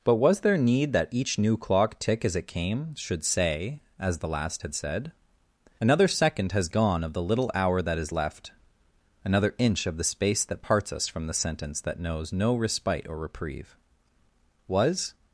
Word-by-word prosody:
But 120 Hz, -, +6 dB
was 165 Hz, -, +5 dB
there 205 Hz, -3 st, +5 dB
need 130 Hz, +2 st, +3 dB
that -, -, +2 dB
each 125 Hz, +2 st, -1 dB
new 110 Hz, +1 st, +3 dB
clock 105 Hz, +2 st, +2 dB
tick 110 Hz, +1 st, 0 dB
as -, -, 0 dB
it -, -, -3 dB
came 115 Hz, -, -4 dB
should 90 Hz, -, -5 dB
say, 90 Hz, -, 0 dB, 0.2 s
as 95 Hz, -3 st, -2 dB
the 80 Hz, -, -6 dB
last 80 Hz, 0 st, -4 dB
had -, -, -9 dB
said: -, -, -4 dB, 0.7 s
"Another 145 Hz, -, +6 dB
second 155 Hz, -, +1 dB
has 95 Hz, -5 st, +1 dB
gone 100 Hz, -4 st, +2 dB
of 80 Hz, -, -5 dB
the 90 Hz, -, -4 dB
little 115 Hz, +7 st, 0 dB
hour 90 Hz, 0 st, +2 dB
that 85 Hz, -1 st, -2 dB
is 80 Hz, -2 st, -5 dB
left; -, -, -4 dB, 0.7 s
another 100 Hz, +2 st, +2 dB
inch 120 Hz, -6 st, +2 dB
of 80 Hz, -, -3 dB
the 85 Hz, -, -4 dB
space 100 Hz, +1 st, +2 dB
that -, -, -8 dB
parts -, -, +1 dB
us -, -, -1 dB
from 80 Hz, 0 st, -7 dB
the 80 Hz, -, -6 dB
sentence 80 Hz, -2 st, -2 dB
that -, -, -6 dB
knows 80 Hz, -1 st, -5 dB
no 110 Hz, +6 st, +2 dB
respite 110 Hz, -2 st, -1 dB
or 80 Hz, -, -9 dB
reprieve"? 80 Hz, -1 st, -10 dB, 0.9 s
Was 100 Hz, -, +1 dB
100 Hz, 190 wpm, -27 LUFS, 85-120 Hz, 0.9 s, But